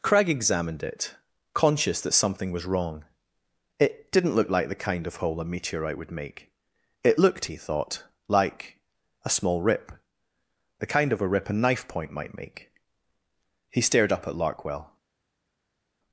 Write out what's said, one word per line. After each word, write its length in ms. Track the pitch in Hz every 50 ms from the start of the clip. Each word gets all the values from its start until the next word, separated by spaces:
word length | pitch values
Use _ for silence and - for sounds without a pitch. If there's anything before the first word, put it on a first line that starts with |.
Crag 280 | - - 202 202 202 180
examined 540 | 151 127 110 - 98 87 85 82 80 73 76
it, 320 | - - - - - - _ _ _ _ _ _ _ _
conscious 480 | - - 151 151 143 - - 85 -
that 120 | - - -
something 380 | - - 101 95 - 98 92
was 140 | 87 87 85
wrong. 400 | 92 92 92 87 82 78 76 73 _ _ _ _ _ _ _ _ _ _ _ _ _ _ _
It 320 | 143 - - - - _
didn't 240 | - 185 175 165 98
look 140 | 113 101 -
like 180 | 95 90 82
the 80 | 67 98
kind 320 | - - 107 92 87 82
of 100 | 87 -
hole 220 | - 92 82 80 85
a 60 | 82
meteorite 520 | 85 87 87 - - - 82 78 78 73
would 140 | 69 82 -
make. 400 | 87 78 73 69 - - - _ _ _ _ _ _ _ _ _ _ _ -
It 160 | 123 - 151
looked, 260 | 190 185 - - -
he 100 | - 82
thought, 480 | - - - 78 76 - - - - - _ _ _ _
like, 520 | - 101 98 98 85 - - - - _ _ _ _ _ _ _ _ _ _ _
a 40 | -
small 320 | - - - 90 87 85
rip. 300 | 87 110 104 - - - - - _ _ _ _ _ _ _ _ _ _ _ _ _ _ _ _
The 80 | -
kind 260 | - - 147 147 139 117
of 80 | 98
a 60 | 104
rip 220 | 90 98 98 95 -
a 40 | 101
knife 340 | 107 120 127 127 - -
point 240 | - - 85 80 -
might 260 | - 73 65 50 -
make. 340 | - - - _ - - _ _ _ _ _ _ _ _ _ _ _ _ _ _ _ _ _ _ _ _ _
He 120 | - 127
stared 300 | 117 - - 120 107 92
up 160 | 95 90 -
at 80 | - -
Larkwell. 560 | 85 85 76 - - - 76 71 71 76 - _ _ _ _ _ _ _ _ _ _ _ _ _ _ _ _ _ _ _ _ _ _ _ _